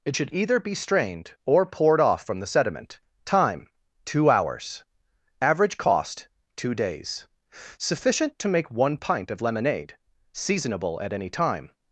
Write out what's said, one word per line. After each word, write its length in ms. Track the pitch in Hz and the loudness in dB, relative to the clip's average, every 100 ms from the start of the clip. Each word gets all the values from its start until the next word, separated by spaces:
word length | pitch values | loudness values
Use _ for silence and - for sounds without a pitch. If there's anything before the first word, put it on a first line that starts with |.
It 140 | - | -6
should 180 | 139 143 | -4 -4
either 280 | 175 214 247 | -2 0 0
be 140 | 208 | -2
strained 600 | 196 - 196 107 85 - - | -10 0 0 0 -6 -14 -8
or 220 | - 156 185 | 4 4 4
poured 320 | - 156 156 | 2 4 6
off 260 | 135 87 | 4 2
from 140 | - 95 | -2 -6
the 80 | 98 | 0
sediment. 540 | 156 107 71 57 - _ _ | 2 2 -4 -14 -20 _ _
Time. 440 | - 196 139 78 - _ _ _ | 0 2 2 0 -12 _ _ _
Two 260 | - 151 151 | -4 4 6
hours. 540 | 110 78 60 - - _ _ _ _ _ _ | 6 2 -6 -12 -16 _ _ _ _ _ _
Average 360 | 135 156 208 - | 0 2 0 2
cost, 520 | - 85 - - - _ _ | 2 2 0 -14 -18 _ _
two 180 | - 123 | -8 -4
days. 540 | 117 101 73 - - - _ _ - - - | -2 -4 -4 -12 -14 -16 _ _ -20 -20 -10
Sufficient 600 | - 170 254 240 311 _ | -6 0 0 0 -4 _
to 80 | 202 | 0
make 240 | 170 160 | 0 -2
one 260 | 113 135 147 | 0 0 0
pint 320 | - 156 90 | -2 -4 -4
of 120 | 101 | -4
lemonade. 560 | 117 110 131 101 73 - _ _ _ | -2 0 -2 -2 -8 -20 _ _ _
Seasonable 680 | - - 196 139 98 87 80 | -10 -4 -2 -2 -4 -4 -6
at 120 | 98 | -6
any 180 | 101 95 | -6 -6
time. 400 | - 165 90 67 _ _ | -4 -2 -4 -10 _ _